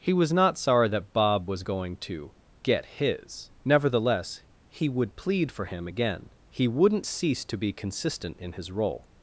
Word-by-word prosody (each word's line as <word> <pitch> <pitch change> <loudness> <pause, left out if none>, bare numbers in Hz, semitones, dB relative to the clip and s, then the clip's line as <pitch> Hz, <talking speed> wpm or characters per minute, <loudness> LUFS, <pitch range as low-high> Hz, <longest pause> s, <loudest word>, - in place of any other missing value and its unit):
He 180 - +2
was 170 -3 +3
not 185 -2 +5
sorry 120 -4 +5
that 105 -1 -4
Bob 105 -4 +3
was 95 -2 -4
going 95 -1 -5
to 85 -7 -9 0.3
"get - - +2
his." - - -4
Nevertheless, 130 -5 +3 0.3
he 155 - -2
would 125 -6 -2
plead 185 -3 0
for 100 - -7
him 90 -2 -8
again, 95 +1 -3 0.2
he 125 - +1
wouldn't 195 - +4
cease 145 -8 -1
to 115 - -5
be 105 -1 -2
consistent 100 -1 -5
in 90 -2 -11
his 95 0 -10
role. 105 +3 -3
110 Hz, 175 wpm, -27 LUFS, 95-145 Hz, 0.3 s, not